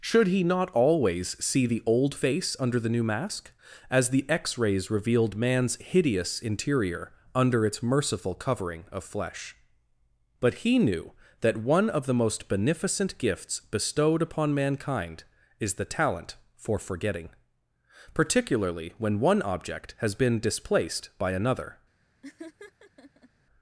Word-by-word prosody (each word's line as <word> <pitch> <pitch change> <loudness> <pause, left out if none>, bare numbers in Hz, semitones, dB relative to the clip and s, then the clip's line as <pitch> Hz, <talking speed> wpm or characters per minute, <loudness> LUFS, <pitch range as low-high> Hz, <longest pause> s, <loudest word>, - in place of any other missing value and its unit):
Should 230 -2 +5
he 185 +1 +2
not 180 +1 +1
always 115 - +2
see 130 -3 +3
the 115 -2 -2
old 130 +5 +3
face 145 +6 0
under 125 -1 +1
the 115 0 -2
new 115 0 +1
mask, 110 -2 -3 0.4
as 130 -1 +4
the 135 +1 +2
X 160 -1 +1
Rays 100 -4 0
revealed 115 0 +2
man's 125 +1 +1
hideous 100 - +1
interior 105 -4 -2 0.2
under 125 -3 +4
its 105 - -2
merciful 125 -7 0
covering 90 -9 -4
of - - -8
flesh? - - -8 0.8
But 120 -1 +3
he 245 +3 +3
knew 95 - +1 0.3
that 110 -1 +2
one 155 - +3
of 150 -3 -2
the 130 - +1
most 110 -2 0
beneficent 170 - 0
gifts - - -2
bestowed 155 +3 +1
upon 155 -2 0
mankind 140 - -3 0.3
is - - -1
the - - -5
talent - - -2 0.2
for - - -3
forgetting. - - -5 0.8
Particularly 95 - +1
when 105 -2 -1
one 190 - +4
object 90 - -7
has 105 -3 -1
been 120 -1 +2
displaced - - -1
by 90 - -1
another. 110 +8 -2
125 Hz, 135 wpm, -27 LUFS, 105-150 Hz, 0.8 s, Should